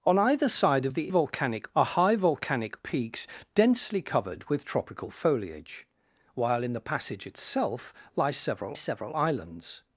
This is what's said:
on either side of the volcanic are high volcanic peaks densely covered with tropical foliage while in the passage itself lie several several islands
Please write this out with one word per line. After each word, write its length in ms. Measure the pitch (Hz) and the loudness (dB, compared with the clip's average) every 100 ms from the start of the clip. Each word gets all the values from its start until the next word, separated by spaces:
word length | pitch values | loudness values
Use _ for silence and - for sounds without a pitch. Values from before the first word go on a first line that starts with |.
on 140 | - 190 | 4 4
either 320 | 220 285 277 | 4 2 0
side 380 | - 170 135 | 4 4 4
of 100 | 131 | 2
the 160 | 131 156 | -4 2
volcanic 680 | 185 147 - 135 110 - 156 | 2 2 0 -2 -2 0 2
are 80 | |
high 320 | 131 - 185 220 | 4 4 4 4
volcanic 680 | 180 143 - 131 110 - | 2 0 -2 -2 -2 -8
peaks 460 | - 143 117 - - - - | -4 -4 -4 -8 -12 -16 0
densely 460 | - 233 240 - 202 | 4 4 4 0 -4
covered 480 | - 135 101 85 - | 0 0 0 -10 -4
with 160 | 147 | -4
tropical 460 | - 127 - 104 - | 0 -4 -4 -10 -12
foliage 760 | - 170 135 95 78 - - - _ _ _ _ | 0 2 2 -2 -10 -14 -18 -20 _ _ _ _
while 300 | - 120 120 | -2 0 0
in 80 | 123 | 0
the 140 | 120 - | -4 -4
passage 400 | 156 - 104 - | -6 -4 -10 -10
itself 680 | - - 262 170 123 - - - - | -10 -4 -2 -2 -4 -10 -20 -8 -2
lie 140 | 143 | -2
several 480 | 143 - 107 101 | 0 -4 -4 -6
several 440 | - - 113 110 151 | -6 -6 -6 -6 -2
islands 680 | 156 131 87 85 - - _ | 0 -2 -6 -14 -14 -18 _